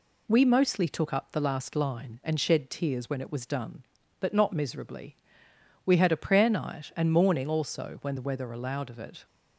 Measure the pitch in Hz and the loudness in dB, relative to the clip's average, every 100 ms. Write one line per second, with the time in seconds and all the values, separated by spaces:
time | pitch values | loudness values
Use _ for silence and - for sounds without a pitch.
0 | _ _ - 226 262 247 277 - 170 - | _ _ 2 4 6 6 2 0 -2 -2
1 | 160 139 - 151 143 135 - 151 143 120 | -2 -2 -4 -2 0 -2 -4 -2 -2 -4
2 | 127 117 - 156 - 160 131 - 160 123 | -10 -10 -4 -2 4 2 2 -4 -2 -2
3 | 120 131 131 139 - 135 110 - - _ | -4 -6 -4 -8 -4 -6 -6 -12 -20 _
4 | _ _ 185 208 214 165 143 139 123 131 | _ _ 0 2 2 0 -4 -6 -10 -12
5 | 143 _ _ _ _ _ _ _ - 175 | -12 _ _ _ _ _ _ _ 2 4
6 | 180 165 - 196 226 196 - 147 - - | 6 2 4 4 4 2 -4 -10 -10 0
7 | 165 160 190 151 139 156 151 - - 147 | 4 4 4 2 0 -2 -2 -6 -8 -6
8 | 143 131 131 135 123 120 127 139 131 117 | -6 -4 -4 -6 -6 -6 -6 -6 -6 -10
9 | 107 - - _ _ | -12 -14 -20 _ _